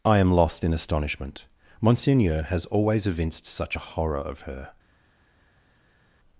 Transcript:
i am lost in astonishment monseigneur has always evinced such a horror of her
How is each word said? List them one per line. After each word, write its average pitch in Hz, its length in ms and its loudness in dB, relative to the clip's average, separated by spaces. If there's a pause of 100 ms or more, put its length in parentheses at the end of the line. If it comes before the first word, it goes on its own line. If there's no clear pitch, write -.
i 110 140 4
am 92 140 6
lost 85 320 2
in 82 100 0
astonishment 73 720 -4 (360)
monseigneur 110 600 2
has 82 240 -4
always 107 380 0
evinced 82 400 -2
such - 320 -6
a 78 40 -6
horror 78 420 -4
of 73 220 -10
her 67 320 -14 (1700)